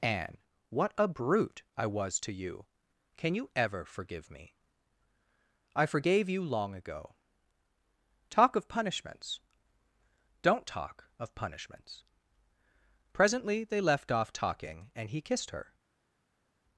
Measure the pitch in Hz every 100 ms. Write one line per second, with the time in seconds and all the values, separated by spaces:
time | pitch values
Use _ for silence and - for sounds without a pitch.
0 | 120 101 - - _ _ _ 120 208 -
1 | 208 151 123 208 - - _ - 110 104
2 | 95 - - 95 92 - - _ _ _
3 | _ - 160 196 269 - 113 95 80 -
4 | 90 85 - 69 80 _ _ _ _ _
5 | _ _ _ _ _ _ _ 139 151 151
6 | 170 196 190 190 170 113 101 98 85 76
7 | - _ _ _ _ _ _ _ _ _
8 | _ _ _ - 254 220 - 226 208 -
9 | - - - - _ _ _ _ _ _
10 | _ _ _ _ 170 240 - - 71 -
11 | _ _ 117 - 101 73 - - - -
12 | _ _ _ _ _ _ _ _ _ _
13 | _ - 202 247 214 214 220 208 180 139
14 | - 120 - - 98 - 76 80 101 110
15 | 110 147 - 247 - - - _ _ _
16 | _ _ _ _ _ _ _